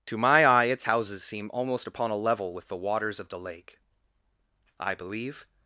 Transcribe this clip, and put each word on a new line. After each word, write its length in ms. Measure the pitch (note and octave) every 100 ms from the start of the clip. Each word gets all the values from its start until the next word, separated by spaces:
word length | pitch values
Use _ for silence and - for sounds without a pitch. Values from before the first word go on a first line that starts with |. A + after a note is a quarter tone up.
| -
"To 100 | A2
my 280 | A#2+ D3+
eye 200 | D3 B2
its 200 | A#2+ B2+
houses 420 | - A#2 G#2 G2
seem 260 | - G#2+ G#2
almost 360 | A#2+ B2+ B2 A2
upon 240 | - A#2
a 60 | G#2
level 360 | A2 A2 F#2
with 140 | F2+ _
the 100 | F#2
waters 420 | G2 G#2+ G#2+ G2
of 100 | F2+
the 100 | F#2
lake." 400 | F2+ E2+ - _ _ _ _ _ _ _ _ _ _ _
"I 140 | F#2+
believe 540 | F#2 F2+ G#2+ B2 D3 - _